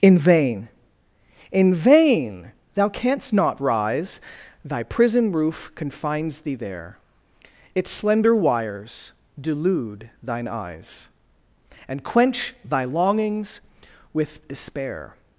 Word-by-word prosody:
In 190 -2 +10
vain 140 - +3 0.8
in 190 -1 +5
vain! 180 - +5 0.2
Thou 200 0 +2
canst 255 +4 -2
not 195 -8 +2
rise: 115 - -1 0.5
Thy - - -5
prison 235 -2 +2
roof 160 -1 -2
confines 150 0 -5
thee 145 -3 -5
there; 90 -8 -11 0.8
Its 185 - -1
slender 220 +2 +3
wires 115 - -2 0.3
delude 140 - -3
thine 120 -1 -5
eyes, 90 -9 -10 0.8
And 135 +1 -8
quench 245 - +2
thy 135 -4 -1
longings 210 +7 -1 0.5
with 155 0 -4
despair. 135 0 -7
155 Hz, 100 wpm, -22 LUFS, -, 0.8 s, In